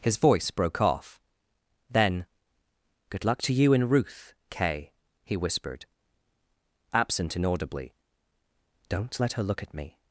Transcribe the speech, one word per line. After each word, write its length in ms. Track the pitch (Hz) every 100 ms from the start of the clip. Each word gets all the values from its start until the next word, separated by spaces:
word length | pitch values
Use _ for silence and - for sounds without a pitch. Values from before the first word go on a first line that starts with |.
His 160 | 117 107
voice 320 | 156 95 -
broke 320 | - 85 -
off. 400 | 104 69 - - _ _ _ _ _ _ _
Then, 360 | 117 104 90 87 _ _ _ _ _ _ _ _
"Good 140 | 98
luck 180 | 107 123
to 120 | -
you 200 | 127 143
and 160 | 131 123
Ruth, 440 | 139 - - - _ _
Kay," 440 | - 87 76 76 _ _ _
he 100 | -
whispered, 500 | 98 85 - 71 65 - _ _ _ _ _ _ _ _ _ _
absent 420 | 113 117 - 82
inaudibly. 580 | 87 90 90 78 71 64 _ _ _ _ _ _ _ _ _ _
"Don't 340 | 98 120 -
let 140 | 120
her 100 | -
look 200 | 98 101
at 100 | -
me." 260 | 78 73 _ _